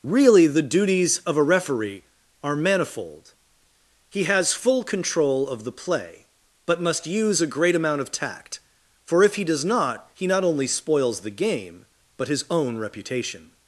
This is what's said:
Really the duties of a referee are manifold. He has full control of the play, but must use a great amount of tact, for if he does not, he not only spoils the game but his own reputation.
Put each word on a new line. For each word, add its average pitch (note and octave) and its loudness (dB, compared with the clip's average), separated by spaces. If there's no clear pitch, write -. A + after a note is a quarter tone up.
Really G#3 8
the D3+ 2
duties F#3 2
of D#3 -2
a D3+ 4
referee C3 0
are C#3+ -4
manifold. C#3+ -4
He G3 -2
has F#3+ 0
full B3+ 0
control C#3 -2
of A#2+ -10
the A#2+ -8
play, G#2 -6
but E3+ 0
must E3+ -2
use G#3 0
a E3+ 0
great D#3+ 0
amount D#3 0
of B2+ -8
tact, - -10
for F3 4
if G3+ 4
he G3+ -4
does D#3 -2
not, D#3+ -2
he - -8
not F#3 0
only D3 0
spoils B2+ 0
the G#2 -10
game G2+ -6
but B2+ -4
his C#3+ -4
own C#3 -2
reputation. G#2+ -8